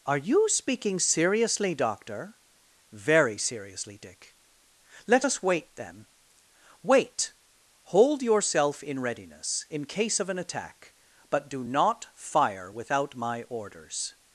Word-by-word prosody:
"Are 140 +1 +1
you 350 - +3
speaking 250 - 0
seriously, 200 +3 +3
doctor?" - - -5 0.5
"Very 110 +2 +3
seriously, 100 0 -5
Dick." 95 -4 -21 0.7
"Let 250 +5 +5
us 275 -7 0
wait, 180 -4 -1
then!" - - -15 0.8
"Wait! 450 -1 +3 0.5
Hold 285 -1 +5
yourself 185 - +2
in 140 -2 -7
readiness 115 -6 -4
in 150 -2 -7
case 210 +5 0
of 195 - -4
an 190 -1 -4
attack, 175 - -10 0.4
but 145 0 -1
do 135 -3 -8
not 120 - +1
fire 95 0 -1
without 140 +5 -3
my 120 0 -5
orders." 110 -6 -8
150 Hz, 120 wpm, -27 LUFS, -, 0.8 s, Let